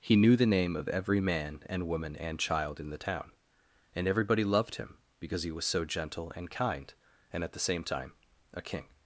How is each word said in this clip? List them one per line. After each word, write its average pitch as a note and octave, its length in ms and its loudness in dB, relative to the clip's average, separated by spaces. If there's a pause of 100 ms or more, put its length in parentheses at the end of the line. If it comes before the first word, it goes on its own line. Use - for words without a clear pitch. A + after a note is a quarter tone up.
He A2+ 120 6
knew A2 200 10
the A#2+ 120 4
name F2+ 280 4
of D#2 140 -4
every G2 320 2
man D#2 460 -2
and F2+ 200 -2
woman D#2+ 280 -4
and D#2+ 240 -6
child D2+ 400 -2
in D2+ 100 -8
the D2+ 80 -8
town, - 340 -6 (640)
and F2+ 120 0
everybody G#2+ 360 2
loved G#2 320 2
him - 220 -12 (220)
because E2 240 -6
he E2+ 80 -4
was D#2+ 120 -6
so E2+ 220 0
gentle E2 500 -6
and F2 140 -10
kind E2+ 420 -4 (400)
and E2+ 120 -4
at - 100 -6
the - 60 -12
same E2+ 240 -2
time C2 300 -6 (380)
a - 120 -10
king. - 240 -8 (180)